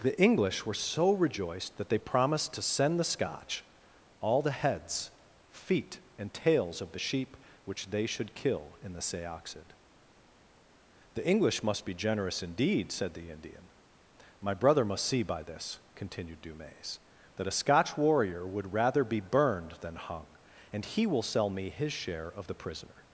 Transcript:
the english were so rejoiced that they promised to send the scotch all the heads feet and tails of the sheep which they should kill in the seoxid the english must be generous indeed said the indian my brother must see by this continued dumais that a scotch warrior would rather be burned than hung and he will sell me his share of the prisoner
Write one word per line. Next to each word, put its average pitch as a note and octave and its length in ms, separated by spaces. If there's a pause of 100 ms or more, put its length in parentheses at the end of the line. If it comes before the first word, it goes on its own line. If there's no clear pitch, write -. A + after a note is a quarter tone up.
the B2+ 180
english E3 460
were A2 120
so F3 340
rejoiced G2+ 640
that G2+ 120
they G#2+ 100
promised C#3 540
to G#2 100
send D#3 360
the E3 120
scotch - 520 (560)
all A#2 220
the D3 160
heads - 540 (400)
feet - 480 (180)
and G#2 160
tails A2 480
of F#2+ 100
the F#2 80
sheep - 380 (300)
which G2 240
they G#2+ 160
should A2 280
kill D#2 480
in F#2+ 120
the E2+ 80
seoxid E2+ 720 (1400)
the - 120
english F3 340
must G#2+ 220
be G2 100
generous G2+ 480
indeed F#2+ 520
said F2 200
the E2+ 160
indian D#2+ 420 (680)
my G2+ 120
brother B2+ 320
must G2 180
see C3 180
by F2 220
this - 360 (160)
continued E2+ 440
dumais D#2 600 (360)
that - 120
a - 120
scotch D3+ 380
warrior G#2+ 500
would F#2+ 240
rather B2+ 320
be A2 160
burned F#2+ 520 (100)
than E2 140
hung D#2+ 420 (340)
and G#2 140
he A3+ 200
will C#3+ 220
sell G#2+ 220
me F#2+ 180
his D3 240
share E2 400
of G2 160
the F2+ 60
prisoner - 500 (100)